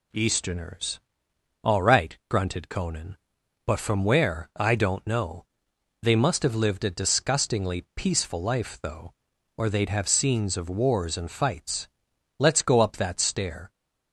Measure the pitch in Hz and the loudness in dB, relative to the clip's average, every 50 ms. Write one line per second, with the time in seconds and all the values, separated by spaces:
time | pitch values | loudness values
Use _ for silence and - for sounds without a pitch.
0 | _ _ - 107 113 110 - - - 95 87 87 80 82 - - - - - - | _ _ -2 0 0 2 0 0 -2 -4 -6 -6 -6 -10 -10 -10 -8 -10 -10 -10
1 | _ _ _ _ _ _ _ _ _ _ _ _ - 110 107 98 90 110 131 113 | _ _ _ _ _ _ _ _ _ _ _ _ 0 2 2 4 6 6 6 6
2 | 80 78 - _ _ _ - 101 98 90 - 90 82 _ - 101 87 85 80 80 | 4 -2 -12 _ _ _ 0 0 0 0 -4 -6 -10 _ -6 -4 -4 -4 -6 -8
3 | 82 90 92 _ _ _ _ _ _ _ _ _ _ - 107 - - - 107 98 | -10 -12 -14 _ _ _ _ _ _ _ _ _ _ -2 -2 -2 0 -2 0 2
4 | 95 101 123 160 156 98 80 80 85 _ _ - 104 107 123 107 107 92 95 98 | 2 4 4 4 2 2 -2 -6 -10 _ _ -2 0 0 2 2 2 0 0 -4
5 | _ 107 113 120 107 82 80 85 _ _ _ _ _ _ _ _ _ _ _ _ | _ -4 -2 -2 -2 -4 -8 -14 _ _ _ _ _ _ _ _ _ _ _ _
6 | - 117 113 113 120 170 175 - - 139 113 113 113 107 98 95 - 101 85 - | 2 4 4 6 4 4 2 2 -2 -2 0 2 0 0 0 0 -4 -4 -4 -2
7 | 95 - - - _ - 131 139 - - 120 104 95 92 90 87 - _ _ - | -2 0 0 0 _ 0 0 0 0 -2 -2 -2 -2 -2 -4 -4 -8 _ _ -4
8 | - 196 170 - - - - 85 87 110 127 127 101 - - - - 80 73 80 | -2 0 0 0 -2 -2 -6 -4 -2 -2 -2 -2 -4 -6 -10 -10 -10 -10 -10 -10
9 | 82 85 _ _ _ _ _ _ _ _ _ - 113 107 98 104 101 95 98 104 | -16 -18 _ _ _ _ _ _ _ _ _ -4 -2 0 0 0 0 0 0 -2
10 | 95 - - - - 139 127 113 104 98 - 98 85 85 90 101 123 139 120 98 | 0 2 0 2 2 2 2 2 0 0 -2 -4 -6 -4 -2 0 2 2 2 2
11 | 85 82 - - 85 80 - - 143 131 85 71 _ - - - - _ _ _ | 0 -2 -4 -6 -6 -8 -2 0 0 0 0 -4 _ -8 -8 -8 -8 _ _ _
12 | _ _ _ _ _ _ _ - 127 160 156 - - - 131 117 110 104 - - | _ _ _ _ _ _ _ 2 2 4 4 2 2 4 6 6 6 4 2 -4
13 | 101 90 - - - - - - 98 87 - - 87 - _ _ _ _ _ _ | -4 -4 -2 -2 -4 -2 -2 -4 -6 -6 -6 -10 -16 -18 _ _ _ _ _ _
14 | _ _ | _ _